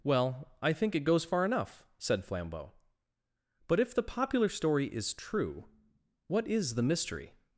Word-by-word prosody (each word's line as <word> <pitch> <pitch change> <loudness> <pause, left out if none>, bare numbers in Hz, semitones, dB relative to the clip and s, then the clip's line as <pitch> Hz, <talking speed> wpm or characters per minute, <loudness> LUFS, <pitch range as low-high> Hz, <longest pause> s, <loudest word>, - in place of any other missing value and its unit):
"Well, 130 -1 +1
I 155 +3 +3
think 210 +4 0
it 150 -3 +1
goes 165 0 +5
far 180 +2 +2
enough!" - - -2
said 95 - 0
Flambeau; 85 -4 -7 1.0
"but 170 +7 +4
if 245 0 0
the 240 - +3
popular 255 -2 +1
story 150 -5 +1
is 110 -4 -3
true, - - -4 0.6
what 215 +6 +1
is 195 - 0
the 120 - +2
mystery?" 170 +6 -1
160 Hz, 160 wpm, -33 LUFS, 125-210 Hz, 1.0 s, goes